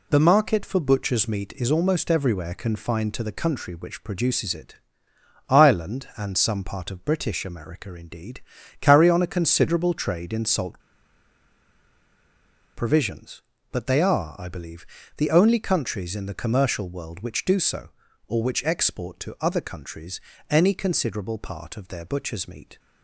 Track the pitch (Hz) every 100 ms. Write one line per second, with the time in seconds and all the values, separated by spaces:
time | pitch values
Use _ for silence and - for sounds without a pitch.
0 | _ 147 156 202 214 214 - 185 135 135
1 | - 123 113 104 98 - 120 156 185 180
2 | - 160 139 95 85 87 117 104 - 113
3 | 110 - 107 - 165 139 - 85 87 -
4 | - 95 123 - - 80 - - _ _
5 | _ _ _ _ - 135 151 95 82 127
6 | - - 104 95 - 101 - 98 90 92
7 | - 160 - - 92 85 78 85 101 87
8 | 85 85 92 131 - - - - 143 147
9 | 170 175 175 185 170 - 143 165 175 175
10 | - 87 87 110 113 - 92 - _ _
11 | _ _ _ _ _ _ _ _ _ _
12 | _ _ _ _ _ _ _ - 117 151
13 | 117 69 - - _ _ _ 127 - 135
14 | 190 135 78 - 90 87 85 82 - -
15 | - - 147 165 220 233 - 185 127 104
16 | 90 101 98 101 113 127 135 - 92 87
17 | 82 85 113 - - 190 - - 58 _
18 | _ _ _ 117 117 123 151 170 - -
19 | 92 - - - 160 180 - 82 71 80
20 | 82 - - - - 151 185 196 190 165
21 | 117 101 98 110 - 80 82 - 92 87
22 | 85 139 - 101 - 82 - - _ _